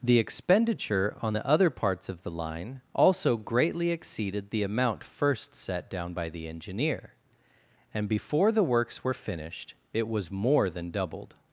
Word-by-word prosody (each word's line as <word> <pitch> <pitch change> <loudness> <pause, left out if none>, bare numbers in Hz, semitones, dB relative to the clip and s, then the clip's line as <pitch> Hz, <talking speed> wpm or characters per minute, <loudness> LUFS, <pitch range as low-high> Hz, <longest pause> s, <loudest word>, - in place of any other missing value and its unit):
The 120 -1 +6
expenditure 180 - +2
on 110 -2 -1
the 110 - -2
other 155 +5 +6
parts 95 -7 -2
of 90 -1 -8
the - - -6
line 85 +10 -6
also 185 -8 +5
greatly 160 +10 +1
exceeded 105 - -4
the 110 -2 0
amount 110 +3 0
first 145 0 -1
set 90 -7 -5
down 90 -2 -5
by 85 -1 -3
the 80 0 -9
engineer; 100 - -3 0.8
and 105 -1 -1
before 150 - +2
the 215 -1 +4
works 120 -6 +1
were 130 - +1
finished 85 -9 -8 0.2
it 115 0 0
was 105 -6 -3
more 100 +1 +3
than 85 -1 -7
doubled. - - -5
110 Hz, 160 wpm, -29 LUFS, 95-140 Hz, 0.8 s, The